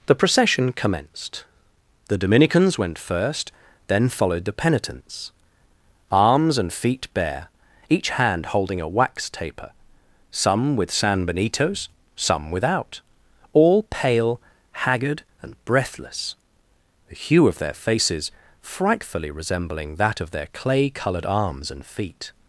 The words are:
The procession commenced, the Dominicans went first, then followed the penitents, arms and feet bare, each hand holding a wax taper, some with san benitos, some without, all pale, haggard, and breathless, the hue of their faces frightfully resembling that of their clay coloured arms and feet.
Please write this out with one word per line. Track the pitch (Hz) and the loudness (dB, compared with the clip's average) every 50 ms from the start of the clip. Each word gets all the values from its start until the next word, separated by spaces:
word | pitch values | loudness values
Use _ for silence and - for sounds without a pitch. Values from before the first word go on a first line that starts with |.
| _ | _
The | - - | 2 4
procession | - - 185 - 269 240 - - - 127 127 | 4 4 2 4 2 2 2 2 0 0 -2
commenced, | 123 - - 107 92 76 69 - _ - - - - - - _ _ _ _ _ _ _ _ _ _ _ _ | -2 -2 -2 -2 -2 -2 -6 -14 _ -16 -14 -14 -14 -16 -18 _ _ _ _ _ _ _ _ _ _ _ _
the | - 104 | -6 -4
Dominicans | 90 95 92 107 123 156 160 - 170 185 190 - - | -2 2 4 6 6 6 6 6 4 4 4 2 0
went | 98 85 78 | -2 -4 -4
first, | - - - 90 87 101 135 156 - - - _ _ _ _ _ _ _ | -10 -6 -4 -2 0 0 -2 -2 -6 -10 -10 _ _ _ _ _ _ _
then | - 95 104 120 127 | 0 2 2 2 2
followed | - - 110 92 85 87 90 | 2 2 0 2 2 -2 -4
the | 104 - | -6 -6
penitents, | - - 165 156 117 - - 67 64 _ _ - - - - _ _ _ _ _ _ _ _ _ _ _ _ _ _ _ _ | -2 0 2 2 0 -2 -6 -12 -14 _ _ -16 -16 -16 -16 _ _ _ _ _ _ _ _ _ _ _ _ _ _ _ _
arms | 98 98 101 113 127 143 160 160 147 | 4 6 6 6 6 6 4 2 2
and | 127 95 85 - | 0 -2 -2 -4
feet | - - 120 131 131 - - _ | -2 0 0 0 -2 -6 -6 _
bare, | 95 87 76 69 69 80 - _ _ _ _ _ _ _ _ | -2 -2 -2 -4 -8 -12 -16 _ _ _ _ _ _ _ _
each | 156 180 - - | 0 2 2 -4
hand | - - 127 113 92 85 78 | 0 2 2 2 2 0 -4
holding | - - 104 98 92 98 90 | -2 -2 -2 0 0 -4 -6
a | 80 | -4
wax | 80 90 113 127 - _ - - - | -2 2 2 0 0 _ -10 -12 -10
taper, | - - 85 76 - - - - _ _ - _ - _ _ _ _ _ _ _ | -10 -10 -10 -10 -10 -12 -16 -18 _ _ -20 _ -20 _ _ _ _ _ _ _
some | - - - 101 95 107 127 147 143 | -6 0 2 2 2 2 2 0 2
with | 110 92 - | 0 0 -2
san | - - - 104 101 95 90 | -2 0 0 2 2 0 0
benitos, | 85 85 90 101 - - - 139 175 202 - - - _ _ _ _ _ | -2 0 0 -2 -2 0 -2 -2 -2 -2 -6 -10 -12 _ _ _ _ _
some | - - - 87 76 76 78 | -6 -2 0 0 -2 -2 -6
without, | 85 92 113 147 190 160 - _ - - _ _ _ _ _ _ _ _ _ _ | -4 -2 0 0 -2 -2 -4 _ -16 -20 _ _ _ _ _ _ _ _ _ _
all | _ 151 156 170 185 214 220 _ | _ 6 6 6 6 4 0 _
pale, | - - - 131 120 117 113 117 120 - _ _ _ _ _ _ | -6 -2 0 2 2 2 2 0 -2 -4 _ _ _ _ _ _
haggard, | _ - - 131 127 120 131 143 151 156 - _ _ _ | _ -4 0 0 0 0 -2 -4 -4 -6 -10 _ _ _
and | - - - _ _ | -18 -18 -18 _ _
breathless, | - 117 131 127 - - - 62 - - - - - - _ _ _ _ _ _ _ _ _ _ _ _ _ _ _ | 0 0 0 0 -2 -10 -14 -16 -12 -10 -10 -10 -10 -12 _ _ _ _ _ _ _ _ _ _ _ _ _ _ _
the | 87 | -18
hue | - - - 147 175 156 104 | -16 -2 4 6 6 6 6
of | 80 | 4
their | - 80 76 - | 0 -6 -8 -8
faces | - - 113 113 110 - - 87 78 76 - - _ _ _ _ _ | -6 -2 -2 0 0 0 -2 -2 -4 -6 -8 -12 _ _ _ _ _
frightfully | _ - - - 185 202 233 - - - - 87 78 76 | _ -16 -6 -2 0 0 0 0 -4 -8 -6 -6 -6 -6
resembling | 73 76 82 - 92 87 87 80 78 78 76 76 78 | -8 -10 -4 -4 -2 -2 -2 -4 -6 -8 -8 -8 -2
that | 82 104 110 107 - | 0 0 0 0 -4
of | - 78 | -8 -8
their | - 78 73 - - | -6 -8 -8 -8 -12
clay | - - 131 131 135 139 139 | -6 -2 0 2 2 0 0
coloured | 135 - - 101 92 85 80 | -2 -4 -4 -4 -4 -2 -2
arms | - 98 107 104 90 69 67 73 - | 0 0 0 0 -2 -4 -8 -10 -12
and | 67 69 69 | -12 -14 -16
feet. | - - - 104 82 - _ - - _ _ _ | -12 -8 -8 -8 -8 -10 _ -18 -18 _ _ _